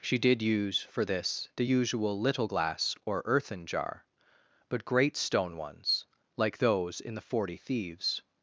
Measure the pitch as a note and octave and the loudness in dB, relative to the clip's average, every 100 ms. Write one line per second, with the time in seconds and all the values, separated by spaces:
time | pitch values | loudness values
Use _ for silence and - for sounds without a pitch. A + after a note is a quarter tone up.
0 | - B2 B2 A#2+ A2 G#2+ G2+ G2 - - | -2 2 4 4 4 2 2 -2 -4 -4
1 | G2+ F#2 - - - - B2 B2+ A#2+ A#2 | -2 -2 -2 -6 -8 -4 2 2 2 0
2 | G#2 G2+ A#2+ C3+ G#2+ F#2+ D#2+ E2 - - | 0 0 0 0 0 0 -2 -2 -6 -6
3 | - G2 - C3+ - F#2+ E2 E2 C#2+ - | -4 -4 0 0 0 -10 -4 -4 -4 -8
4 | _ _ _ _ _ _ _ A#2+ - B2+ | _ _ _ _ _ _ _ -6 2 2
5 | C#3+ - - A2 F2+ E2 D2+ E2 - - | 2 0 0 2 0 -4 -8 -6 -2 -2
6 | - _ _ - G#2+ - A#2+ G2+ F2 - | -4 _ _ 0 0 4 4 4 0 -6
7 | A#2+ G#2+ - A#2+ F#2+ E2+ - B2+ F2+ E2 | -8 -10 -2 0 0 -6 -4 -2 -2 -4
8 | - - _ _ | -4 -4 _ _